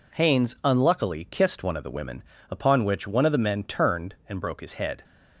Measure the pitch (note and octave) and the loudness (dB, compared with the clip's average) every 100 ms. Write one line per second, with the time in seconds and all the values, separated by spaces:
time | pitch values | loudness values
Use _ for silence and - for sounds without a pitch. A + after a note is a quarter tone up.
0 | _ - E3 C3 A#2+ - C#3 B2+ C#3 F3+ | _ 0 4 4 2 0 2 4 4 2
1 | G2+ D#2+ E2+ - F#3+ - F#2 D#2 C#2 C2+ | -2 -4 -8 0 0 0 -4 -4 -6 -8
2 | C2+ B1 - - - - C3+ C3+ G2+ G2 | -8 -12 -16 -20 -14 -2 2 4 2 -2
3 | G2+ G#2+ D#3 D3 G#2+ G2+ G2+ - D3 F2 | -2 0 2 2 0 -2 -6 0 0 0
4 | F2+ - - G2 F2 D#2+ D2+ - F2 C2+ | -6 -12 -10 -6 -6 -8 -10 -6 -6 -6
5 | - _ _ _ | -14 _ _ _